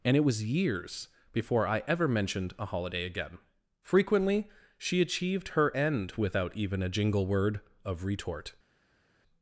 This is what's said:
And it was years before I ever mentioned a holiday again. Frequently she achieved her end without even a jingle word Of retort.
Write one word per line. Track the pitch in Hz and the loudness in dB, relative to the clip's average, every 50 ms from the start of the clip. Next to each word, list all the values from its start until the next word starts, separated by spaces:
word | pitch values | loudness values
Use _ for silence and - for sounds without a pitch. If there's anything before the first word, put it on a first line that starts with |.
| _ | _
And | 123 131 | 4 4
it | 147 | 4
was | 151 143 117 107 107 | 4 4 2 2 -2
years | 107 131 175 196 156 104 87 85 82 - - - - _ _ _ _ | -2 0 0 0 0 -2 -4 -6 -8 -12 -12 -14 -14 _ _ _ _
before | - - - - 123 113 101 | -4 -4 -2 2 2 2 2
I | 92 107 110 - | 2 0 -2 0
ever | - 170 170 170 | -2 0 0 2
mentioned | 143 120 107 101 95 - 98 92 90 - - | 2 2 2 2 0 -2 -4 -4 -6 -6 -8
a | 107 | -6
holiday | 90 - 87 90 90 87 90 87 | -4 -4 -4 -4 -2 -4 -4 -4
again. | 90 87 98 78 - 87 - _ _ _ _ _ _ _ _ | -4 -4 -6 -8 -8 -10 -18 _ _ _ _ _ _ _ _
Frequently | _ - - 190 196 - 214 196 190 196 202 208 208 - - - - _ _ | _ 2 4 4 4 4 2 2 4 2 2 0 -2 -6 -16 -20 -20 _ _
she | _ - - 175 180 | _ -6 -2 2 2
achieved | 175 - - - 180 180 190 190 - - | 2 2 0 -2 -2 -2 -2 -4 -6 -2
her | - 160 151 139 - | 0 2 2 2 2
end | 131 143 156 151 113 95 90 - | 0 0 0 0 0 -2 -4 -2
without | - 107 92 - 101 92 85 - | -2 -2 0 2 0 -2 -2 -2
even | 107 104 92 98 92 | -4 -2 -2 0 -2
a | 95 92 | -2 -2
jingle | 90 107 104 107 104 101 95 | 0 2 2 2 4 2 2
word | 92 101 98 98 107 107 104 - _ _ _ _ | 2 2 2 2 2 0 -2 -8 _ _ _ _
Of | 101 92 80 95 | -6 -6 -4 -2
retort. | 98 101 98 - - 82 76 - - - _ _ _ _ _ _ _ _ _ _ _ _ _ _ _ _ _ | -4 -4 -2 -4 -8 -8 -8 -10 -14 -18 _ _ _ _ _ _ _ _ _ _ _ _ _ _ _ _ _